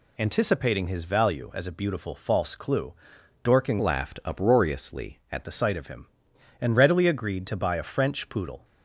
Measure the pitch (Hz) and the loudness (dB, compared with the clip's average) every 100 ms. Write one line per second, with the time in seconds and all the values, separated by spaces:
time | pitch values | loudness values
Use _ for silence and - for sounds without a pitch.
0 | _ - 107 - 226 185 127 98 90 92 | _ -4 0 2 2 2 2 0 -2 -4
1 | 82 101 110 76 62 95 87 82 98 92 | -2 2 2 0 -8 -8 -10 -4 -4 -4
2 | 85 78 - 101 85 - - 127 67 - | -8 -10 0 0 0 -8 -4 -4 -4 -16
3 | - - _ _ 120 131 131 104 98 67 | -20 -20 _ _ 4 4 4 0 0 -2
4 | 71 - - 78 98 123 85 67 - 67 | -4 -10 -10 0 4 6 4 -2 -6 -8
5 | 52 - _ 71 - - 110 87 69 62 | -10 -14 _ -10 -4 -2 0 -2 -8 -16
6 | - _ _ _ _ _ 120 113 143 175 | -18 _ _ _ _ _ 0 6 6 6
7 | 175 147 107 95 92 98 92 87 - - | 2 0 -4 -4 -4 -4 -2 -2 -4 -2
8 | 135 139 - 110 82 64 _ _ | 0 -2 -6 -6 -6 -10 _ _